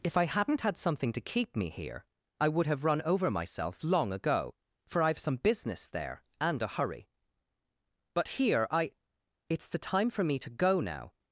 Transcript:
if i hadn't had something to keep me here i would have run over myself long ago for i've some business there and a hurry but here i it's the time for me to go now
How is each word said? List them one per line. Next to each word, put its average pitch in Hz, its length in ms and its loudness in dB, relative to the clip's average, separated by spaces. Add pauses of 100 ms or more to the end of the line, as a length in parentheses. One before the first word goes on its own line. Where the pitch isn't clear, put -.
if 170 140 0
i 175 80 6
hadn't 208 360 0
had 202 160 0
something 135 360 0
to 117 80 -2
keep - 340 -4
me 95 140 0
here 65 360 -10 (340)
i 151 100 2
would 156 160 2
have 143 180 -2
run 151 200 0
over 180 260 0
myself 85 540 -4
long 156 280 2
ago 98 440 -2 (320)
for 170 160 2
i've 160 160 2
some 139 160 0
business 123 500 -2
there 69 380 -8 (160)
and 156 220 -2
a 110 60 -2
hurry 90 400 -4 (1080)
but - 260 -2
here 156 320 6
i 139 200 0 (580)
it's - 180 -2
the 170 100 -4
time 208 320 2
for 202 140 0
me 147 160 2
to - 140 -6
go 180 280 2
now 76 340 -4 (180)